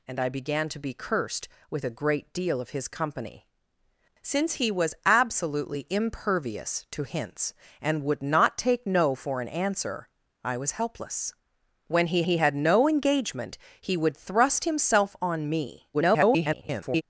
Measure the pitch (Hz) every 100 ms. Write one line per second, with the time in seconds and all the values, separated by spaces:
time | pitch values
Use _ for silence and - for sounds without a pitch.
0 | - 131 127 135 131 147 156 151 139 123
1 | - 214 113 - - - _ 143 127 113
2 | 147 151 - - 180 131 123 139 - -
3 | 156 139 107 58 _ _ _ _ _ _
4 | _ _ - 285 320 - 233 185 165 -
5 | - 226 247 - 160 147 143 143 - 196
6 | 226 - - 185 131 104 - - - -
7 | 139 165 104 - - _ - _ 147 156
8 | 143 147 139 156 220 - 254 247 - 185
9 | 151 131 147 127 120 160 196 190 107 110
10 | - _ _ _ 123 123 139 - 226 -
11 | - - - _ _ _ _ _ _ 170
12 | 170 175 170 170 151 143 156 202 294 302
13 | 277 285 240 127 107 - - - - 180
14 | 156 147 - 196 269 - 339 311 - 214
15 | 196 - 180 160 147 160 135 65 _ 147
16 | 165 160 202 269 151 156 - 117 - 131